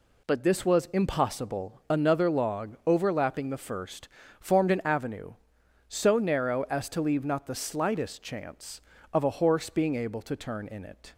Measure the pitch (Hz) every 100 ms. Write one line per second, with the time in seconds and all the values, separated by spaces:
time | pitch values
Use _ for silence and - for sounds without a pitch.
0 | _ _ - 135 151 185 185 175 165 190
1 | 196 156 127 - 117 104 95 - _ 156
2 | 151 160 175 147 117 101 110 113 - 170
3 | 196 160 135 147 135 135 - 101 92 -
4 | - - - - - 190 190 190 151 151
5 | 120 104 92 - _ _ _ _ _ -
6 | 202 226 190 143 127 123 - 139 - 170
7 | 151 143 143 139 - 160 - 151 170 214
8 | 113 - - 117 87 - - - _ -
9 | - 160 139 - 170 160 - - 160 127
10 | 117 110 - 143 - 107 104 107 92 -
11 | -